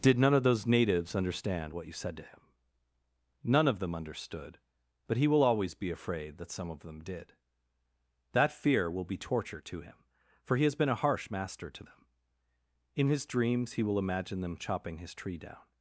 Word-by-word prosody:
"Did 130 -2 +7
none 135 +2 +6
of 140 - +7
those 125 -5 +3
natives 105 -8 +4
understand 90 -4 -2
what 85 0 -8
you - - -13
said - - -6
to - - -12
him?" 65 - -24 0.9
"None 145 +6 +5
of 110 -8 +2
them 90 -3 -3
understood, 80 -2 -9 0.5
but - - +1
he 145 +4 +5
will 150 -1 +6
always 110 -7 +3
be 95 -4 -5
afraid 75 -3 -7
that 85 -1 -10
some 90 -3 -6
of 80 - -11
them 80 0 -14
did. 90 -1 -10 1.0
That 150 - +4
fear 145 - +2
will 90 +2 -4
be 95 +1 -6
torture - - -3
to - - -10
him, - - -20 0.4
for 130 - +1
he 145 +4 +4
has 145 -2 +3
been 155 -3 +2
a 125 0 -1
harsh 145 -5 +1
master 95 -2 -6
to - - -14
them. - - -25 0.9
In 140 - +3
his 145 -1 +1
dreams 120 -2 0
he 115 - 0
will 105 -1 0
imagine 95 -1 -2
them 85 -2 -5
chopping 80 0 -5
his 85 0 -12
tree 90 -4 -8
down. - - -17
95 Hz, 200 wpm, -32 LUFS, 85-130 Hz, 1.0 s, Did